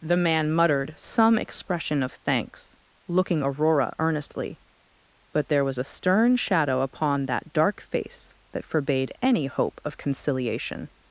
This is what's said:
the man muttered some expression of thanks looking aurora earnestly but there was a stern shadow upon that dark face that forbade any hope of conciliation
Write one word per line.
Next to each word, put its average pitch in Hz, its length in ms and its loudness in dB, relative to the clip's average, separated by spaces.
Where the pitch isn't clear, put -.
the 165 140 2
man 160 340 2
muttered 156 440 2
some 226 420 2
expression - 640 -4
of 131 100 -2
thanks - 640 -4
looking 175 360 0
aurora 143 560 2
earnestly 151 600 -4
but 147 160 0
there 143 160 2
was 135 140 0
a 123 60 -2
stern 220 520 2
shadow 147 460 0
upon 139 460 0
that 123 260 -4
dark 165 280 2
face - 520 -8
that - 140 -6
forbade 139 460 0
any 226 240 2
hope - 400 -2
of - 120 -6
conciliation 131 920 -4